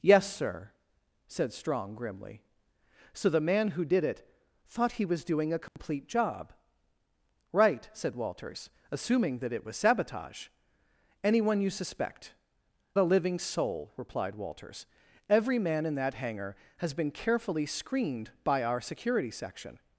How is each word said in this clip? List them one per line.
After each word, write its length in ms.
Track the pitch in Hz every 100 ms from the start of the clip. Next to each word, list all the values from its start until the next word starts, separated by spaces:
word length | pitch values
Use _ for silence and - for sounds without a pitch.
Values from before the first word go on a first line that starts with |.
"Yes, 260 | 170 196 196
sir," 400 | - 127 85 101 _ _ _ _ _ _
said 260 | - 135
Strong 420 | - - 131 101
grimly. 480 | 107 117 95 101 104 _ _ _ _ _ _ -
"So 160 | - 196
the 120 | 156
man 280 | 156 202 214
who 160 | 151
did 180 | 151 180
it 240 | 151 101 - _ _ _
thought 280 | _ - 240
he 120 | -
was 180 | 190 170
doing 300 | - 156 156
a 60 | 165
complete 480 | - - - 143 135
job." 460 | 233 208 95 - - _ _ _ _ _ _ _ _ _
"Right," 380 | 185 214 123 -
said 220 | - 160
Walters. 560 | 120 110 90 - - - _ _
"Assuming 500 | - - 254 180 123
that 140 | 123
it 100 | 113
was 140 | 110 -
sabotage." 720 | 208 240 - 101 80 - - _ _ _ _ _ _ _
"Anyone 380 | 208 226 214 202
you 80 | 196
suspect?" 640 | - 185 - 127 - - _ _ _ _ _ _ 196
"A 60 |
living 340 | 175 190 175 180
soul," 540 | - - 127 82 73 -
replied 400 | 120 131 98 101
Walters. 500 | 92 76 - - - _ _ _ -
"Every 280 | 214 226 247
man 280 | 180 156 160
in 80 |
that 220 | 143 135 113
hangar 400 | 127 107 98 - - _
has 140 | 170
been 200 | 143 151
carefully 540 | - - 233 - 156 147
screened 680 | - - 269 202 120 107 _
by 180 | - 139
our 180 | 120 123
Security 500 | - 156 240 247 123
Section. 500 | - 92 - - - _